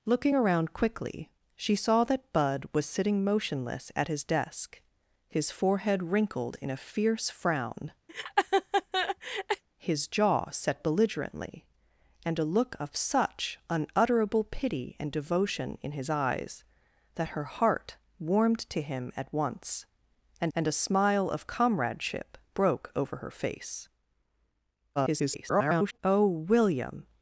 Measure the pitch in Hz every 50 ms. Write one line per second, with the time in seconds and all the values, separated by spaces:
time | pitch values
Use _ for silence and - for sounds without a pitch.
0 | _ 214 240 247 - 285 277 269 233 202 175 165 165 160 _ - 220 226 - -
1 | - - - - 156 _ _ _ _ _ _ - - - 208 - - - 220 233
2 | 233 - 262 - _ _ - 160 147 139 135 139 - - - 151 147 - - -
3 | 190 208 208 196 196 202 208 220 - - - 135 123 117 - - - - - -
4 | 147 - 156 147 - - 165 151 - - - - - - - - _ _ _ _
5 | _ _ _ _ _ _ - 160 147 - - - 190 190 196 190 - 214 202 185
6 | 180 165 185 214 214 202 - 127 120 123 - - - 139 131 - - - - 214
7 | 208 220 226 220 - - - - - 180 160 139 120 113 - - - 156 - _
8 | _ - 330 - - - - - - - - 392 - _ - 392 - _ - 370
9 | 359 - 381 _ - - - 415 - - 415 - _ _ _ _ - - 160 147
10 | - - - - 214 202 165 - - - - - - - - - - 160 156 185
11 | 226 214 - 156 - - - 78 85 - - 160 _ _ _ _ _ _ _ _
12 | _ _ _ _ - 170 165 165 156 156 175 220 254 - - - 147 - - -
13 | - - - 269 - - - - - - - - _ - 170 160 151 - _ -
14 | 226 247 240 226 214 208 - 220 214 - - - - 262 - 131 120 - - -
15 | 147 147 139 156 143 156 170 180 196 196 - - 131 - - - - 139 147 151
16 | 131 147 156 147 135 127 - - - - - - - _ _ _ _ _ _ _
17 | _ _ _ - 165 - - 156 135 - - - 226 220 170 - - - - _
18 | _ _ _ _ 160 156 190 214 226 226 226 - - _ - 165 143 147 139 127
19 | 123 123 - - 135 - - 151 151 127 - - - - - - - _ _ _
20 | _ _ _ _ _ _ _ _ 175 165 - 165 160 156 147 - - - 190 196
21 | 202 202 202 202 190 - - 160 - - - - 240 247 220 160 123 117 117 -
22 | - - - - - _ - - _ _ _ - 196 185 131 - - - _ -
23 | 139 - - 127 - - - - - 117 - - - - - - - _ _ _
24 | _ _ _ _ _ _ _ _ _ _ _ _ _ _ _ _ _ _ _ 143
25 | 135 - 156 - 147 135 - - - - - 196 139 147 170 165 208 196 - _
26 | - 190 196 202 208 202 175 156 156 175 226 240 226 202 156 123 113 - - 98
27 | 98 _ _ _